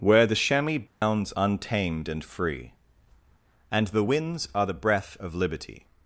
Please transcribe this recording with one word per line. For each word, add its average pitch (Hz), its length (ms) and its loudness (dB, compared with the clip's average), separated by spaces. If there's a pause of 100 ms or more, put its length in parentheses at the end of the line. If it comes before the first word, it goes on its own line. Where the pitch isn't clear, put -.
Where 107 240 8
the 110 100 0
chamois 143 440 0
bounds 107 560 -2
untamed 95 720 -2
and 78 160 -4
free. 67 480 -6 (960)
And 107 200 0
the 104 160 2
winds 156 500 -2
are 101 140 0
the 95 80 -4
breath 101 440 0
of 85 160 -10
liberty. 82 520 -4 (180)